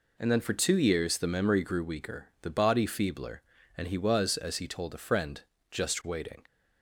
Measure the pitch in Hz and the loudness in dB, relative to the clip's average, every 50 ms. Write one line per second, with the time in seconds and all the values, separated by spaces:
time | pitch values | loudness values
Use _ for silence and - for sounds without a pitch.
0 | _ _ _ _ 113 117 117 117 - - 104 - - - 190 190 151 107 90 85 | _ _ _ _ 0 2 2 2 2 0 -2 0 2 4 4 6 6 6 6 4
1 | 85 85 - - - 85 87 90 98 104 104 98 87 - 92 87 82 82 80 73 | 2 0 0 0 0 0 0 2 4 4 4 2 2 0 -2 -2 -2 -2 -6 -6
2 | - - 113 - - _ _ _ - 85 78 - 107 110 113 120 110 95 - - | -8 -10 -12 -12 -14 _ _ _ -10 -4 0 2 4 4 4 4 2 0 0 -2
3 | 104 78 - - 64 58 57 - _ _ _ _ - _ _ - 87 85 95 90 | -2 -2 -2 -4 -10 -10 -10 -14 _ _ _ _ -20 _ _ -8 -6 -4 -2 0
4 | 92 107 117 110 98 95 - - - 85 - - 90 82 - - 87 80 - - | 2 2 2 2 2 0 -2 -4 -4 -6 -6 -6 -8 -8 -6 -8 -6 -8 -8 -12
5 | - - 120 101 82 71 71 - - _ _ _ _ _ - - 90 78 - - | -2 0 0 0 0 -4 -8 -14 -16 _ _ _ _ _ -4 -4 -2 -2 -2 -4
6 | - 82 85 82 73 62 - - _ _ _ _ _ _ _ _ | -4 -6 -6 -6 -6 -10 -12 -16 _ _ _ _ _ _ _ _